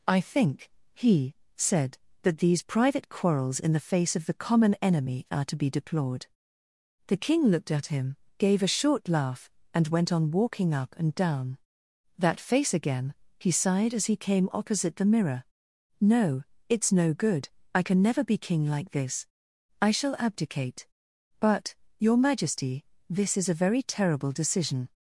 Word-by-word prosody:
"I 185 - +4
think," 195 - -1 0.2
he 160 - +2 0.2
said, 140 - +1 0.2
"that 180 -5 +1
these 175 -1 +3
private 270 +5 +1
quarrels 135 -7 -1
in 160 - +1
the 155 -3 -1
face 175 -1 +1
of 165 -4 -4
the 175 - -2
common 225 +1 +4
enemy 145 -9 -1
are 140 - -2
to 165 - -5
be 145 -2 -1
deplored." 140 -3 -4 0.8
The 200 - +1
King 300 - +3
looked 165 -5 +1
at 150 +1 -2
him, 135 -3 -4 0.2
gave 200 -1 +3
a 190 - +2
short 265 - +2
laugh, 135 -6 -2 0.2
and 165 -2 +2
went 170 +2 +1
on 160 -3 +1
walking 190 -3 0
up 135 -2 -5
and 160 -3 -1
down. 140 -8 -2 0.6
"That - - +1
face 260 -2 +1
again," 140 -4 -2 0.2
he 185 - 0
sighed 195 +8 +2
as 215 -5 +1
he 215 - +1
came 195 -1 0
opposite 190 -5 -2
the 195 - 0
mirror. 180 - +2 0.6
"No, 205 - +3 0.2
it's 225 -2 +2
no 170 -4 +4
good; 165 -6 -1 0.2
I 185 - +4
can 185 +1 +3
never 245 +7 +3
be 220 -5 0
King 170 -7 -1
like 150 +6 -4
this. 135 -4 -3 0.5
I 205 +1 +4
shall 280 +6 0
abdicate." 160 - -4 0.5
"But, 215 -2 +1 0.2
your 225 +2 +4
Majesty, 155 - 0 0.2
this 200 +2 0
is 190 -1 0
a 175 -2 -1
very 210 +9 +2
terrible 160 - -1
decision. 140 -4 -1
175 Hz, 165 wpm, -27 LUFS, 145-210 Hz, 0.8 s, I